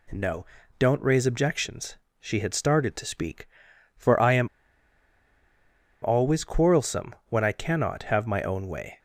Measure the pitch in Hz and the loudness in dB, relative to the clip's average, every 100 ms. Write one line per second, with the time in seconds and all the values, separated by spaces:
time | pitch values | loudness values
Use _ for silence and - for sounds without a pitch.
0 | - 101 95 82 - - _ _ 131 139 | -12 -6 -6 -6 -12 -20 _ _ 2 4
1 | 131 131 127 120 139 - - - - - | 2 2 2 0 -2 -2 -8 -10 -14 -16
2 | _ _ - 107 101 - 143 151 123 - | _ _ -4 -2 -2 -2 2 2 0 -6
3 | - - 82 - - _ - _ _ _ | -12 -8 -8 -8 -20 _ -20 _ _ _
4 | - 120 120 127 123 _ _ _ _ _ | 2 4 6 4 0 _ _ _ _ _
5 | _ _ _ _ _ _ _ _ _ _ | _ _ _ _ _ _ _ _ _ _
6 | - 117 131 156 - - 165 170 - - | -2 0 2 0 0 2 4 4 2 -6
7 | - - _ 117 107 - - 165 101 - | -8 -18 _ 0 0 -2 -4 -2 -2 -6
8 | - 107 110 98 - 95 95 85 - - | -2 -2 0 -2 -2 -4 -6 -10 -10 -16